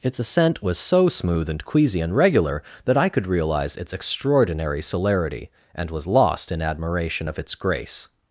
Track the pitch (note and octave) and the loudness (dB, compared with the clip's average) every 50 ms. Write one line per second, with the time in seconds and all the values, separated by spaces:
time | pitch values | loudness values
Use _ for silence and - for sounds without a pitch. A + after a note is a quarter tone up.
0 | - C3 - - A#2+ - - F3 E3 E3 E3 - - F#2 F2 - - - F3+ F#3 | -2 -4 -4 -2 -4 0 2 2 2 2 2 0 -2 -2 0 0 0 2 4 4
1 | F#3 F3 - - - F2 E2+ E2 D#2+ D2+ D#2 D#2 - - - D3+ D3+ C3 F#2+ F2 | 4 4 2 0 0 0 0 0 0 -2 -4 -6 -6 0 2 4 4 4 2 0
2 | E2 E2 F#2 B2 E3+ G3 D#3+ G#2+ E2 C#2+ C#2+ D2 - - - - _ - B2 C3+ | -2 0 2 4 4 6 6 4 2 2 -2 -6 -8 -12 -20 -6 _ 0 2 2
3 | D#3+ G3 - C3 F#2+ F#2 F#2 E2+ D#2 D#2 D#2 D2 C#2+ D2 - - - - - - | 2 2 0 -2 0 2 0 0 2 0 0 0 -2 -4 -6 -8 -8 -10 -8 -6
4 | - - - - - C#3 C#3+ C#3 A#2+ F2+ D#2+ D#2 D#2+ D2+ D2 D2 - - - F2+ | -4 -4 -4 -4 0 2 4 4 4 4 2 -4 -2 -2 -4 -4 -4 -4 -2 0
5 | F#2 G#2 G2+ F#2 E2+ D2 C2+ A1+ - - _ _ _ _ _ - F2 D#2+ E2 D#2 | 0 2 2 2 0 -2 -4 -8 -12 -16 _ _ _ _ _ -8 -6 -4 -4 -6
6 | D2+ F2 G2+ C3 B2 E2 D#2 - - - F2 D#2+ D#2+ D#2 D#2+ D#2 D#2+ E2 E2+ F2 | -4 2 4 4 4 4 2 -2 -4 -4 -4 -2 -2 -2 -2 -4 -4 -2 -2 -2
7 | E2+ E2 - - D#2+ D#2 D2+ - D2+ - - - - F#2+ E2+ B1+ A1+ - - - | -2 -2 -4 -4 -6 -6 -6 -8 -8 -8 -10 -4 -2 -2 -2 -2 -4 -8 -8 -10
8 | - _ _ _ _ _ | -10 _ _ _ _ _